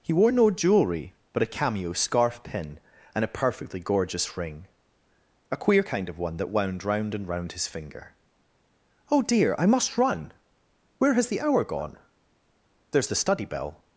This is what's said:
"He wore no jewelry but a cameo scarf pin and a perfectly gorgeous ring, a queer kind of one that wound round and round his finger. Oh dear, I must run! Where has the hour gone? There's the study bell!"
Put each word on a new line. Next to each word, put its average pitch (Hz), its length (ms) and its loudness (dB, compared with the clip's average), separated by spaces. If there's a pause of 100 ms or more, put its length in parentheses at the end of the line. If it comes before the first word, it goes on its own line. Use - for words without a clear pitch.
"He 165 100 -2
wore 208 180 4
no 247 180 6
jewelry 151 640 2 (180)
but 113 120 0
a - 80 -2
cameo 98 420 -2
scarf 120 500 0
pin 78 360 -8 (340)
and 110 100 0
a - 140 -6
perfectly - 420 -2
gorgeous 92 560 -2
ring, 82 320 -8 (840)
a 131 60 -4
queer 196 260 4
kind 104 260 -4
of 82 100 -10
one 82 200 -4
that 90 120 -4
wound 95 360 -2
round 104 280 -2
and 101 140 -6
round 87 240 -4
his - 160 -8
finger. - 480 -14 (960)
Oh 285 100 4
dear, 175 360 2
I 170 80 2
must 247 320 2
run! 95 340 0 (680)
Where 269 160 4
has 240 140 2
the - 120 -2
hour 262 240 2
gone? 73 340 -6 (920)
There's 139 160 2
the 104 80 -2
study 165 300 0
bell!" 73 380 -8 (120)